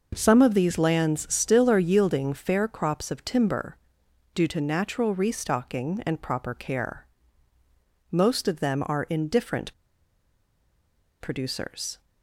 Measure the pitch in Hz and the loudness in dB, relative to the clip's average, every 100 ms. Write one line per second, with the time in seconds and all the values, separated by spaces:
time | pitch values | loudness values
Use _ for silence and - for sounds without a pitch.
0 | _ - - 247 262 202 180 170 160 165 | _ 0 6 8 8 6 2 2 2 4
1 | 160 156 - - - 220 247 208 170 196 | 2 -2 -4 -4 4 4 6 4 4 4
2 | 190 143 135 135 - 190 220 - 160 151 | 4 0 -2 -4 -2 -2 -2 -4 -4 -4
3 | - 143 - 254 214 127 - - _ _ | -8 -10 -2 0 2 0 -6 -16 _ _
4 | _ _ _ - 165 170 147 156 208 - | _ _ _ -2 -2 0 -2 -2 -4 -2
5 | 226 190 208 - - 127 - 131 135 196 | -2 0 -2 -4 -4 -4 -4 -6 -6 -6
6 | - 160 - 131 - 120 - 131 113 - | -4 -6 -4 -6 -6 -10 -6 -4 -4 -10
7 | _ _ _ _ _ _ _ _ _ _ | _ _ _ _ _ _ _ _ _ _
8 | _ 170 208 262 - 156 143 135 - 147 | _ 2 2 2 -4 -2 -2 -2 -2 -4
9 | - 160 156 - - - - _ _ _ | -2 -4 0 0 0 -8 -8 _ _ _
10 | _ _ _ _ _ _ _ _ _ _ | _ _ _ _ _ _ _ _ _ _
11 | _ _ - 135 131 - - - - - | _ _ -10 -6 -6 -8 -10 -10 -12 -12
12 | _ _ | _ _